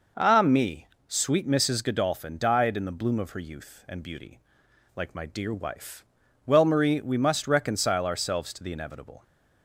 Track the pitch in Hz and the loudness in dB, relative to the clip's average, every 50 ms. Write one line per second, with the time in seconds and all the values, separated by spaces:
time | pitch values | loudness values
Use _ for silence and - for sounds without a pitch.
0 | _ _ _ - 175 196 226 226 202 147 131 135 123 95 78 73 - _ _ _ | _ _ _ 0 2 4 6 6 6 6 6 4 4 0 -4 -10 -16 _ _ _
1 | _ _ - - - - 143 190 - 131 139 135 - - 127 113 - 113 101 110 | _ _ -4 -2 0 2 0 0 2 2 2 2 2 0 0 -2 -2 -2 0 0
2 | 98 92 85 - - 80 82 82 117 117 117 123 123 117 104 101 98 92 87 85 | 0 0 -2 -4 -8 -12 -6 -2 2 2 4 4 4 2 0 -2 -4 -4 -4 -2
3 | 113 120 120 110 95 85 - 95 85 78 78 71 - - - - _ - - 90 | -2 0 0 0 -2 -4 -8 -10 -10 -10 -12 -14 -16 -18 -20 -20 _ -12 -12 -10
4 | 78 87 82 71 64 - - _ _ _ _ _ _ _ _ _ _ _ _ 92 | -10 -10 -12 -12 -14 -18 -20 _ _ _ _ _ _ _ _ _ _ _ _ -8
5 | 90 - _ 85 80 78 _ 104 98 107 113 98 85 73 - - - - - - | -8 -8 _ -10 -12 -8 _ -6 -4 -4 -4 -4 -6 -8 -8 -10 -14 -18 -18 -18
6 | _ _ _ _ _ _ _ _ _ 120 139 156 160 160 156 151 151 147 151 147 | _ _ _ _ _ _ _ _ _ 6 6 6 6 6 4 2 2 2 0 0
7 | - 123 127 120 127 151 151 - - 139 143 143 - 127 110 - - 117 95 90 | -2 -2 0 2 2 2 0 0 0 0 0 2 2 -2 -4 0 0 0 0 0
8 | 90 90 87 - - - 92 87 82 - - - 90 90 85 78 78 73 73 71 | 0 -2 -2 -4 -4 -2 -2 -4 -4 -6 -14 -10 -10 -8 -8 -8 -8 -10 -12 -14
9 | - - - - _ _ _ _ _ _ _ _ | -16 -18 -20 -20 _ _ _ _ _ _ _ _